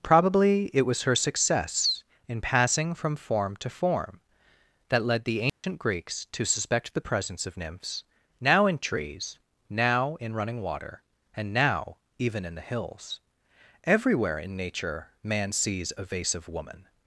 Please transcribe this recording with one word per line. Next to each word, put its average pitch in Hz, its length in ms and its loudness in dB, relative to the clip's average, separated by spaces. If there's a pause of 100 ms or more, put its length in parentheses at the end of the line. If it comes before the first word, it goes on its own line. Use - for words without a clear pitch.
Probably 196 680 6
it 135 80 6
was 123 220 2
her 127 120 4
success - 880 0 (240)
in 117 140 -4
passing 156 540 2
from 151 200 -4
form 101 420 -2
to - 120 -8
form 151 520 -2 (680)
that 120 160 2
led 117 200 0
the 113 160 0
ancient 160 380 -4
Greeks - 520 -4
to - 120 -4
suspect - 500 -2
the - 80 -2
presence - 440 -4
of 92 120 -10
nymphs 85 480 -10 (360)
now 175 260 6
in 175 120 2
trees, - 600 -6 (300)
now 120 480 0
in 113 200 -6
running 110 260 -4
water, 76 400 -6 (320)
and 104 180 -4
now 120 440 0 (220)
even 110 260 -2
in 85 100 -8
the 80 80 -12
hills. - 580 -8 (640)
Everywhere 165 540 4
in 95 180 -8
Nature 85 520 -6 (140)
man 104 300 -2
sees 92 460 -2
evasive 90 500 -4
woman. 82 400 -8 (180)